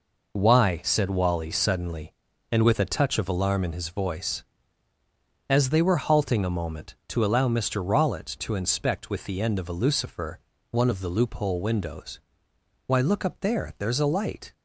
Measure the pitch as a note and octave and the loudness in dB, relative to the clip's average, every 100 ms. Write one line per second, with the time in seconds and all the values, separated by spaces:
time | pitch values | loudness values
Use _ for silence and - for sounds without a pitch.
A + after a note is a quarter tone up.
0 | _ _ _ G2+ G2+ B2 G#2 E2+ - - | _ _ _ 2 6 6 6 0 -2 0
1 | F#2+ F#2+ F2+ E2+ D#2+ - - F#2 F2 E2 | 0 2 2 2 -2 -2 0 0 -2 -6
2 | D2+ _ _ _ _ A2+ A2+ A2 F#2+ - | -10 _ _ _ _ 2 2 2 -2 0
3 | C#3+ - F#2 F2+ G2 G2 F2+ E2 E2 G2+ | 0 0 -2 0 0 0 -2 -4 -6 -4
4 | F#2+ E2+ - - - _ _ _ _ _ | -4 -4 -6 -8 -12 _ _ _ _ _
5 | _ _ _ _ - C#3 C3 D#3 F3 E3 | _ _ _ _ 0 0 2 2 2 0
6 | - D3+ D3 A2+ F#2 F2 E2 D#2 - - | 2 2 4 0 2 -2 -4 -6 -12 -20
7 | - A#2+ G#2 A#2 C3 A#2 - G#2 F2+ A#2 | -6 0 2 2 2 0 -2 -4 2 2
8 | D#3 E2+ - - - G2+ F#2 - C3+ A2 | 2 -2 -8 -10 -4 -2 -2 -2 -2 -4
9 | - F#2+ - F#2 A2+ G2 F2 F2 B2+ D3 | -4 -6 -4 -2 0 -2 -4 0 0 0
10 | - - D#2+ - _ _ _ A#2 B2 G2+ | -6 -8 -8 -8 _ _ _ 0 2 0
11 | F#2 F#2 A#2+ - G2+ F2+ G2+ A2+ E2 D#2 | -2 0 0 0 -2 0 0 -2 -2 -8
12 | - - _ _ _ _ _ _ - C3 | -14 -18 _ _ _ _ _ _ 0 2
13 | C3+ G3+ F#3+ - G3 A#3 D#2+ - G2+ B2+ | 2 0 -2 -2 -2 -2 -4 -4 -2 0
14 | D3 F3 G#3+ - - _ | 0 0 -2 -6 -14 _